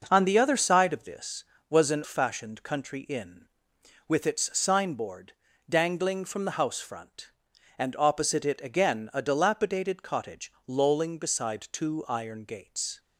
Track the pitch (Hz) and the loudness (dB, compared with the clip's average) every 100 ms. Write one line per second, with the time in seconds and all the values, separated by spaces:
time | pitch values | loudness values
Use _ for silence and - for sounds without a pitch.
0 | - 196 190 202 277 262 - 185 185 151 | 6 4 6 6 4 2 6 6 6 0
1 | - - - - - _ _ 156 143 147 | -10 -14 -12 -12 -16 _ _ 4 4 0
2 | 151 - 123 - 110 110 - 147 127 135 | -2 0 0 -2 -12 -14 -6 -6 -6 -12
3 | 139 131 90 90 _ _ _ _ _ _ | -6 -8 -8 -18 _ _ _ _ _ _
4 | _ 156 160 - - - - 190 196 120 | _ 2 2 0 -4 -2 2 2 2 -4
5 | 107 92 95 _ _ _ - 160 170 175 | -6 -8 -18 _ _ _ 0 2 2 0
6 | 185 190 185 202 196 160 131 - - 87 | -2 -2 -6 -4 -4 0 -2 -2 -10 -14
7 | - - - _ _ _ _ - 127 127 | -16 -20 -20 _ _ _ _ -6 -6 2
8 | 147 147 147 156 147 139 135 156 190 110 | 2 4 0 0 -2 -4 -4 2 2 0
9 | 107 135 127 143 190 214 196 190 190 185 | -4 -4 0 2 2 2 -2 -2 -4 -6
10 | - 131 - 85 - _ - 131 139 147 | -4 -4 -4 -14 -18 _ -6 2 4 4
11 | 165 165 160 - 117 107 - - 156 156 | 0 -4 -4 -2 -4 -6 -8 -6 -4 -4
12 | - 117 113 110 104 104 - - - - | -4 -6 -6 -12 -12 -14 -12 -8 -8 -10
13 | _ | _